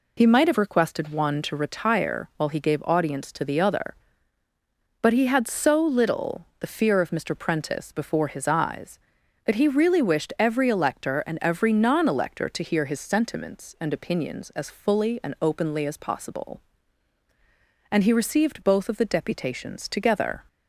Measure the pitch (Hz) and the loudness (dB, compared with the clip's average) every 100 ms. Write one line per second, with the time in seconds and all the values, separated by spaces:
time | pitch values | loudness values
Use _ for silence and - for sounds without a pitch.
0 | _ - 233 240 330 240 202 180 165 - | _ 4 6 8 4 2 2 2 2 -2
1 | 156 151 147 147 147 147 147 - 220 220 | -6 -2 0 0 -4 -4 -6 -2 0 0
2 | 110 60 - _ 151 151 151 151 - 170 | 0 -4 -10 _ -2 0 0 0 2 0
3 | 165 139 - - 139 143 196 160 - - | 0 -4 -10 -6 -2 2 2 0 -6 -14
4 | _ _ _ _ _ _ _ _ _ _ | _ _ _ _ _ _ _ _ _ _
5 | 233 233 262 269 226 - 302 302 320 247 | 2 2 2 2 0 0 2 4 2 2
6 | 226 - - - - _ - - 220 196 | 2 0 -4 -8 -14 _ -12 0 2 4
7 | 170 160 - 151 - 160 - - - - | 2 -4 -4 -6 -2 -4 -4 -8 -6 -10
8 | - 156 151 139 143 160 - - - - | -2 0 0 -2 0 0 0 -6 -16 -20
9 | _ _ _ _ - 214 302 269 339 359 | _ _ _ _ -4 2 2 4 4 4
10 | 214 151 - - 226 226 262 202 139 - | 2 0 -2 0 0 2 0 2 0 0
11 | 135 139 - 160 170 170 226 214 226 311 | -4 -2 -4 -2 -2 0 2 4 4 4
12 | 302 135 - - - - 165 160 139 143 | 2 0 -4 -4 -6 -6 -2 -2 -2 -6
13 | - 202 233 - 82 92 - - 160 151 | -2 0 0 -6 -10 -14 -20 -8 -6 -6
14 | - 175 143 - - - - - - 208 | -4 -4 -2 -8 -10 -10 -10 -4 0 0
15 | 220 240 147 - 160 156 160 151 143 - | 0 -4 -8 -2 -2 0 -4 -2 -4 -6
16 | - - - - - - _ _ _ _ | -6 -6 -6 -12 -12 -14 _ _ _ _
17 | _ _ _ _ _ _ _ _ _ 208 | _ _ _ _ _ _ _ _ _ 2
18 | 196 233 220 302 311 - - 196 196 208 | 4 2 2 0 0 0 2 2 0 -4
19 | 220 170 - - 131 127 - - - - | -2 0 -2 -6 -6 -6 -12 -12 -8 -2
20 | 226 214 60 - _ _ | 0 0 -2 -4 _ _